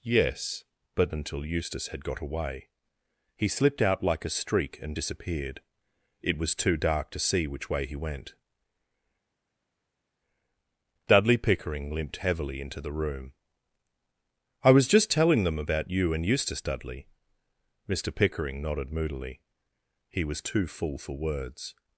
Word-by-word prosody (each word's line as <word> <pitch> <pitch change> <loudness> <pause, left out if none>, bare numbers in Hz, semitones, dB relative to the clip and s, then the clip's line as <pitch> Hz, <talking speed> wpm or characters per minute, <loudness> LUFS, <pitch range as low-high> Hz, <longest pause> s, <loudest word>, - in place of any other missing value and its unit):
'Yes, 120 -1 +1 0.3
but - - +2
until 75 -2 -6
Eustace 85 +2 -3
had - - -10
got - - -5
away. 75 -3 -6 0.7
He 105 - 0
slipped 140 +7 +3
out 95 0 +2
like - - 0
a - - -4
streak - - 0
and 75 0 -8
disappeared. 75 -4 -4 0.6
It - - 0
was - - +3
too - - +2
dark 75 -3 -1
to - - -9
see 90 -5 +3
which 70 -1 -9
way 70 -1 -1
he 70 +2 -9
went.' 75 -3 -8 2.7
Dudley 115 +4 +7
Pickering 75 - -1
limped 80 -3 -5
heavily 75 -8 -2
into 70 -1 -9
the 75 - -7
room. 70 -4 -5 1.3
'I 130 - +10
was 135 -1 +8
just 215 +4 +7
telling 160 -7 +5
them 80 -3 -1
about 80 +3 -2
you 90 -3 +1
and 80 +1 -2
Eustace, 130 +8 +2
Dudley.' 65 +2 -7 0.8
Mister - - -1
Pickering 70 0 0
nodded 75 -2 -5
moodily. 70 -5 -6 0.7
He 90 - -3
was 75 0 -3
too - - -1
full - - -6
for 70 - -9
words. 70 -5 -6
80 Hz, 140 wpm, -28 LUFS, 70-95 Hz, 2.7 s, I